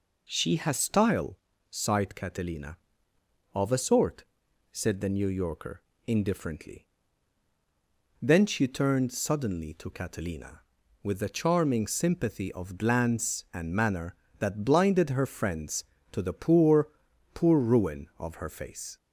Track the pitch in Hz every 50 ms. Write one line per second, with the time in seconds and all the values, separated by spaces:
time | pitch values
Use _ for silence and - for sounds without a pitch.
0 | _ _ _ _ _ - - - - 165 170 160 - 160 135 - - - - 196
1 | 220 233 175 95 73 - - _ _ _ _ _ _ _ - - - - 107 104
2 | 101 - - - - 90 - - 90 87 82 76 69 71 82 _ _ _ _ _
3 | _ _ _ _ _ _ _ _ _ _ _ 98 98 104 127 127 - - 240 254
4 | 175 85 - - _ _ _ _ _ _ _ _ _ _ _ - - 113 101 95
5 | 101 98 98 98 101 98 95 95 92 82 78 - - - - - _ _ _ _
6 | _ - 117 107 98 101 92 - - 87 78 - - - - 92 _ _ _ _
7 | _ _ _ _ _ _ _ _ _ _ _ _ _ _ _ _ _ _ _ _
8 | _ _ _ _ - 123 151 185 208 202 - - 143 131 - - 143 139 139 131
9 | 131 123 - - - - 151 151 135 104 92 85 80 78 80 - - 95 - -
10 | 92 90 - - 82 87 82 71 - - - - _ _ _ _ _ _ _ _
11 | - 101 101 98 107 98 - - - 165 175 175 165 143 123 113 104 - - -
12 | - 175 175 - - 107 - - 98 95 - 92 90 95 92 90 107 113 120 123
13 | 120 120 117 113 - - - - - _ - 90 82 82 85 104 113 110 95 85
14 | 85 87 - _ _ _ _ _ 113 104 98 107 101 127 143 170 190 202 196 185
15 | 175 143 131 131 131 - - - 123 101 85 80 76 76 - - - _ _ _
16 | _ _ - 107 90 90 82 _ - - 165 170 160 156 156 151 147 - _ _
17 | _ _ _ _ _ _ _ - 175 170 165 151 123 113 123 120 98 80 73 73
18 | 71 _ _ _ - 85 85 - 85 78 - - - - - - - - - _
19 | _ _